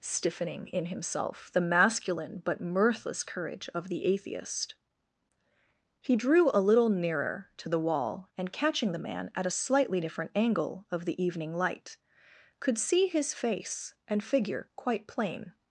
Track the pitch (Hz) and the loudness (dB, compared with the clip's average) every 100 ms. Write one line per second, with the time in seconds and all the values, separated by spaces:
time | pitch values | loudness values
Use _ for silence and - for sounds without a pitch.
0 | - - 170 - 170 147 - 185 170 - | -6 -2 -2 -2 -6 -6 -6 -4 -4 -6
1 | 170 - - - - 180 175 175 202 220 | -6 -4 -6 -6 -2 0 4 6 6 4
2 | - 170 160 196 - - 175 180 226 226 | -2 -4 -4 -4 -2 -2 0 4 4 4
3 | - - - - 165 - - 175 180 170 | -4 -6 -6 -6 -6 -6 -6 -6 -4 -2
4 | - 196 - 92 - - - - _ _ | 0 0 -2 -8 -6 -6 -8 -10 _ _
5 | _ _ _ _ _ _ _ _ _ _ | _ _ _ _ _ _ _ _ _ _
6 | - 233 247 339 339 208 196 233 226 190 | 0 2 6 6 6 4 6 6 6 2
7 | 170 156 123 196 - - 165 165 160 151 | 2 0 -2 -4 -10 -12 -2 0 2 0
8 | 120 196 185 - 185 - 302 311 214 165 | 0 -4 -10 -8 -6 -2 -2 0 -2 -2
9 | 135 90 90 - 185 - - 269 277 185 | -6 -6 -6 -4 -2 -4 0 2 2 0
10 | 165 - 160 202 233 190 151 185 - 175 | -2 -6 -2 0 2 2 0 -6 -6 -4
11 | 170 - 180 170 156 170 180 - - - | -4 0 -2 -2 -4 0 -2 -2 -12 -20
12 | _ _ - - _ _ - 226 - 359 | _ _ -20 -20 _ _ 0 0 2 2
13 | 381 320 277 - - 208 - - - _ | 4 2 -2 -2 -2 -2 -6 -10 -12 _
14 | - 208 - 277 214 131 - - - 233 | -2 -2 2 0 2 -4 -8 -8 -4 -4
15 | - - 196 - 175 _ _ | -6 -4 -4 -4 -10 _ _